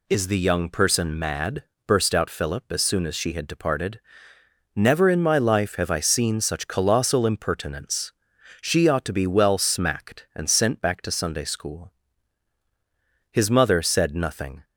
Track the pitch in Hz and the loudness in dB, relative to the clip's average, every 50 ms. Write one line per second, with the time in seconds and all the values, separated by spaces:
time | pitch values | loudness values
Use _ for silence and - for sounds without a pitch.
0 | _ _ 120 104 92 92 101 95 90 90 87 87 85 85 - - 98 90 - - | _ _ -2 0 0 0 0 2 4 2 2 2 0 -4 2 2 2 2 4 0
1 | 87 80 78 80 80 78 71 71 78 95 143 - _ _ _ _ _ - 107 92 | -2 -4 -4 -4 -4 -4 -4 -4 -4 -6 -6 -8 _ _ _ _ _ 2 2 2
2 | - - - 85 82 - - - 87 78 85 123 _ _ 87 - - - 107 95 | 2 2 2 0 0 0 -4 -4 -4 -2 -2 -6 _ _ -4 -4 -2 0 0 -2
3 | 85 78 73 - - 85 78 82 76 - - _ - 85 76 73 85 98 113 - | -2 -4 -6 -6 -6 -4 -4 -6 -8 -8 -12 _ -4 -4 -2 -2 -4 -6 -6 -10
4 | _ _ - - - - - _ _ _ _ _ _ _ _ 107 101 123 147 160 | _ _ -20 -20 -20 -20 -20 _ _ _ _ _ _ _ _ 2 2 2 4 4
5 | 190 185 180 175 170 160 156 147 120 113 110 104 104 104 - - 87 80 85 76 | 4 4 4 2 2 2 2 2 4 4 2 2 0 -2 -2 -4 -2 -2 -2 -2
6 | - - - - 120 113 110 110 - - - - - - - 95 95 98 107 123 | 0 0 0 2 0 0 0 -2 -2 -4 -4 -6 -8 -6 -4 0 2 2 2 2
7 | 127 - - 127 113 110 110 - - - 85 - - 73 71 71 71 _ - - | 2 2 0 2 2 0 -2 -2 -2 -4 -4 -4 -6 -10 -10 -10 -8 _ -8 -8
8 | - - _ _ _ _ _ _ _ - - _ - - - 170 170 160 139 131 | -8 -10 _ _ _ _ _ _ _ -20 -20 _ -6 0 2 4 4 4 2 2
9 | _ - 95 98 92 92 90 104 104 101 101 92 - - - - 90 82 73 - | _ -4 -2 0 0 2 4 4 4 4 4 2 0 -2 0 0 0 -2 -2 -4
10 | - - - - - _ _ - 80 - - - 117 110 - _ - 87 90 - | -12 -18 -20 -20 -20 _ _ -8 -2 0 0 2 2 0 -2 _ -2 -4 -4 -4
11 | - 90 - - - 85 78 78 73 - - - - 73 73 85 85 - _ _ | -8 -8 -6 -4 -4 -6 -6 -6 -8 -8 -10 -10 -10 -12 -12 -12 -16 -20 _ _
12 | _ _ _ _ _ _ _ _ _ _ _ _ _ _ _ _ _ _ _ _ | _ _ _ _ _ _ _ _ _ _ _ _ _ _ _ _ _ _ _ _
13 | _ _ _ _ _ _ _ 123 107 104 120 127 131 110 92 85 82 - - - | _ _ _ _ _ _ _ 0 2 4 4 4 4 4 4 2 2 0 0 0
14 | 85 76 73 85 85 78 - - 71 67 67 69 - _ _ | 0 0 -2 -4 -4 -4 -6 -8 -12 -12 -12 -18 -20 _ _